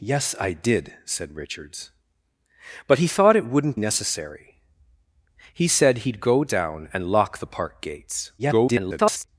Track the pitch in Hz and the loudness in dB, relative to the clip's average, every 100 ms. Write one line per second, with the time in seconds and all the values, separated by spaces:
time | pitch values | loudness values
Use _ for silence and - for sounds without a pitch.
0 | 98 139 - - 98 82 117 107 69 - | -2 -2 -2 -4 -6 -2 0 0 0 -18
1 | - - 76 76 71 - 73 - - _ | -10 -8 -8 -10 -12 -12 -14 -16 -18 _
2 | _ _ _ _ _ _ - - - 135 | _ _ _ _ _ _ -20 -20 2 4
3 | 170 - 202 220 117 139 147 113 107 - | 4 6 6 6 2 0 0 -2 -2 -2
4 | 104 - 76 71 - _ _ _ _ _ | -4 -6 -8 -14 -20 _ _ _ _ _
5 | _ _ _ _ - - 170 - 139 123 | _ _ _ _ -20 -2 0 4 4 4
6 | 127 107 123 127 151 101 82 78 78 95 | -4 -2 2 2 2 -2 -2 -8 -8 -6
7 | 90 104 98 - - - 82 - 87 73 | 0 2 2 -4 -12 -8 -8 -8 -12 -12
8 | - - - _ 139 110 127 120 95 - | -10 -10 -10 _ 0 2 4 2 -2 0
9 | 214 - - | 0 0 -12